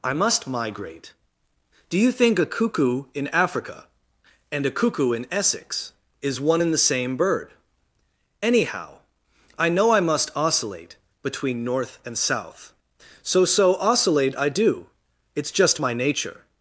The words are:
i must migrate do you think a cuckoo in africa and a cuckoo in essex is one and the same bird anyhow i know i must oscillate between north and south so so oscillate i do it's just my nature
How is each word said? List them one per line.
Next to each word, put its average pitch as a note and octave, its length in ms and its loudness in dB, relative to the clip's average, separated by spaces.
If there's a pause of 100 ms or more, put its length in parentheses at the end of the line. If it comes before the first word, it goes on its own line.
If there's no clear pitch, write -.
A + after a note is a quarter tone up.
i C3 100 -4
must G3 340 -2
migrate G2+ 640 -8 (760)
do E3+ 60 0
you A#3+ 140 4
think A#3 280 2
a E3 80 2
cuckoo C#3 560 0 (100)
in C#3 140 -4
africa - 580 -2 (640)
and C#3+ 140 -4
a C3+ 60 0
cuckoo C#3 400 0
in A#2 200 -4
essex - 600 -4 (320)
is C3+ 180 -4
one D#3+ 220 2
and E3+ 120 0
the D3 120 0
same B2+ 320 -2
bird D#3 320 -2 (920)
anyhow D3 500 0 (680)
i E3 100 2
know F#3+ 240 4
i A3 80 6
must D#3+ 380 0
oscillate A2 580 -4 (260)
between B2+ 440 -4
north B2 400 -4
and A#2+ 120 -10
south - 560 -4 (500)
so F#3 200 2
so F#3 320 4
oscillate E3+ 640 2
i C#3+ 100 0
do C#3+ 400 0 (480)
it's D3 160 -6
just E3+ 300 2
my B2+ 160 -2
nature B2+ 500 -4 (160)